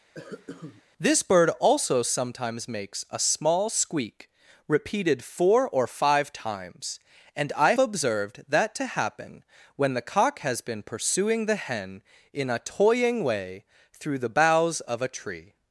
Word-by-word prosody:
This 310 0 +4
bird 175 -4 +5
also 225 - +3
sometimes 120 -2 -3
makes 105 -4 -7
a - - -8
small 170 +7 +2
squeak, 155 - -2 0.4
repeated 155 - 0
four 220 +9 +3
or 130 - 0
five 145 +3 +2
times; 95 -5 -9 0.4
and 145 0 -3
I 155 +7 +5
observed 140 - -1
that 215 +9 +1
to 270 - -4
happen - - -6 0.3
when 140 -2 0
the 120 - -3
cock 240 +8 +1
has 120 - -2
been 110 -4 -9
pursuing 210 - 0
the 215 -1 +1
hen 100 - -7 0.3
in 135 -3 -4
a 120 - -1
toying 230 - +2
way 95 -1 -4 0.3
through 145 -3 -6
the 120 -2 -4
boughs 160 +4 +4
of 120 +1 -6
a 130 - -2
tree. 80 -2 -12
145 Hz, 140 wpm, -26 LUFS, -, 0.4 s, bird